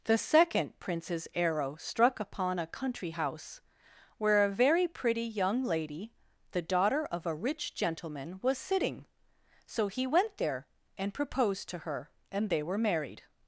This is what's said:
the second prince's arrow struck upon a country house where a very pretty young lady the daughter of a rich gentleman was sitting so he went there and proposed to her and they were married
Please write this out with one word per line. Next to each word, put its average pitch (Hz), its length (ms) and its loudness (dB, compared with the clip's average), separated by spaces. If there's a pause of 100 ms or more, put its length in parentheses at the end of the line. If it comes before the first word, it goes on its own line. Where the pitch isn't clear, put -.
the 226 120 4
second 311 600 4
prince's 170 560 -4
arrow 156 400 0
struck 233 440 2
upon 185 380 -2
a 170 80 -2
country 233 460 -6
house 156 500 -6 (580)
where 208 280 4
a 202 40 2
very 277 380 4
pretty 233 380 0
young 214 400 0
lady 165 480 -2 (400)
the 180 80 2
daughter 202 460 2
of 175 200 -4
a 160 80 0
rich 233 400 -4
gentleman 165 680 -4
was 254 160 2
sitting 180 500 -2 (600)
so 208 220 -2
he 254 180 -4
went 359 300 2
there 143 300 -2 (300)
and 196 160 -4
proposed 240 560 -2
to 175 100 -8
her 143 320 -6 (200)
and 208 180 -2
they 156 140 2
were 175 140 -2
married 160 460 -2 (240)